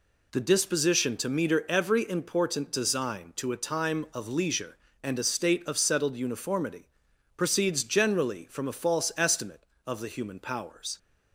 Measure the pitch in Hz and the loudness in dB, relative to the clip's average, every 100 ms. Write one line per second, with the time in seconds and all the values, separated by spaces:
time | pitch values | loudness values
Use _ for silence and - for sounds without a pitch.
0 | _ _ _ 131 117 190 - 170 160 170 | _ _ _ -4 4 4 4 2 4 4
1 | 135 110 123 143 170 156 - 175 180 226 | 2 -2 -2 0 2 2 4 0 4 0
2 | 220 180 - 175 170 151 143 135 113 131 | 2 -4 0 0 2 0 -4 -2 0 0
3 | 127 101 85 - 127 120 - 160 160 160 | -2 -4 -8 -6 -4 -4 -4 0 0 0
4 | 151 127 107 139 180 127 85 - _ _ | -4 -8 -2 0 0 -2 -6 -16 _ _
5 | 139 123 117 - 175 175 170 143 - 147 | -4 -2 0 0 2 2 0 -2 2 2
6 | 143 123 127 113 - 190 131 - - _ | 2 0 -4 -4 -4 -2 -4 -8 -20 _
7 | _ _ _ - 180 - 196 151 117 190 | _ _ _ -4 0 2 2 0 0 2
8 | 214 190 131 92 - - 135 - 170 165 | 4 2 0 -2 -10 -6 -6 -2 0 2
9 | - - 165 - 104 78 _ _ - 117 | 0 0 2 2 -2 -12 _ _ -8 -6
10 | 113 - 107 95 - 123 87 - - - | -6 -6 -6 -8 -6 -6 -6 -10 -10 -10
11 | _ _ _ | _ _ _